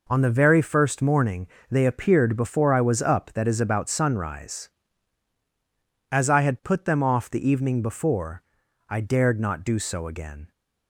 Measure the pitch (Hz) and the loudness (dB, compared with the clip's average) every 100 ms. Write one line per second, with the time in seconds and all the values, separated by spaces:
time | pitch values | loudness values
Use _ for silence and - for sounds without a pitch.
0 | _ 131 127 117 147 160 - 151 143 - | _ 0 2 4 4 4 2 0 0 0
1 | 135 147 117 90 92 - _ 131 131 - | 0 2 0 -4 -10 -16 _ 0 0 0
2 | - 175 117 113 117 - 147 131 120 117 | 2 4 4 0 -2 0 2 4 2 0
3 | 139 131 - - 113 113 110 104 87 - | 0 -2 -2 -4 -2 0 0 -2 -4 -2
4 | 156 113 80 71 73 - - _ _ _ | -2 0 -4 -8 -12 -14 -16 _ _ _
5 | _ _ _ _ _ _ _ _ _ _ | _ _ _ _ _ _ _ _ _ _
6 | _ 135 135 143 143 131 - 190 - 147 | _ -2 2 2 2 -2 -4 -2 0 0
7 | 135 123 - 120 131 139 135 123 110 - | 2 0 -2 -4 0 0 0 -2 -4 -4
8 | 165 107 80 87 _ _ _ _ _ 107 | -2 -2 -4 -12 _ _ _ _ _ -8
9 | 104 131 127 110 107 82 92 110 - 90 | -2 2 2 2 -2 -4 -2 -2 -2 -6
10 | 82 80 78 73 78 _ _ _ | -8 -10 -12 -14 -18 _ _ _